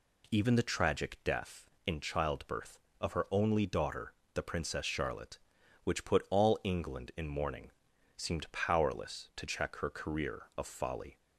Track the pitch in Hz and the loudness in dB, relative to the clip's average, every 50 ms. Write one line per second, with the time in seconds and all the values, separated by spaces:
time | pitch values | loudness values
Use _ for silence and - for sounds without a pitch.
0 | _ _ _ _ - - - 104 101 123 120 117 113 - - - 90 78 71 - | _ _ _ _ -6 0 2 2 4 6 6 4 4 2 2 2 2 2 4 0
1 | 71 - - _ _ - 67 60 - - - - - _ _ _ _ 101 82 73 | -4 -6 -6 _ _ 0 0 0 -4 -8 -18 -20 -20 _ _ _ _ -4 -4 -2
2 | - - - 87 80 76 71 69 - - - 55 - - - _ _ _ _ _ | -6 -2 0 0 2 2 0 -2 -4 -6 -8 -8 -8 -10 -20 _ _ _ _ _
3 | - 95 - 87 82 - 98 101 107 110 107 107 104 95 - 90 76 69 64 62 | -6 -2 0 -2 0 2 2 4 4 4 4 2 2 2 2 0 0 0 -2 -6
4 | 57 - _ _ _ _ _ - - - - 85 78 - - - - - - - | -10 -10 _ _ _ _ _ -6 -4 -2 -4 -4 -4 -2 -4 -4 -4 -4 -2 -2
5 | 69 65 57 52 58 - - _ _ _ _ _ _ _ - _ _ 95 87 - | -2 -2 -2 -6 -10 -14 -16 _ _ _ _ _ _ _ -20 _ _ 0 0 0
6 | - - 104 92 - _ 95 98 107 110 107 - - 98 90 87 78 71 65 64 | 2 4 4 4 4 _ 4 6 6 6 4 4 2 0 0 0 -2 -4 -6 -8
7 | 62 - _ - 80 76 71 71 73 71 65 62 - - _ _ _ _ _ _ | -10 -8 _ -6 -4 -2 0 0 0 0 -2 -6 -12 -16 _ _ _ _ _ _
8 | _ _ _ - - - 87 78 - - - - - - 87 82 78 67 58 52 | _ _ _ -10 -4 -2 -2 -2 -2 -6 -6 -4 0 2 4 4 4 4 0 -4
9 | 53 - - - - - _ - - - - - 78 - - - - 73 - - | -8 -10 -12 -14 -14 -14 _ -12 -8 -8 -2 -2 -2 -2 -2 -4 -6 -6 -4 -6
10 | - 80 78 78 73 64 52 50 - - _ - - - - - - 64 64 55 | -6 -4 -2 -2 -2 -2 -4 -8 -14 -10 _ -8 -8 -8 -4 -4 -4 -4 -4 -6
11 | - - - _ _ _ _ | -10 -12 -16 _ _ _ _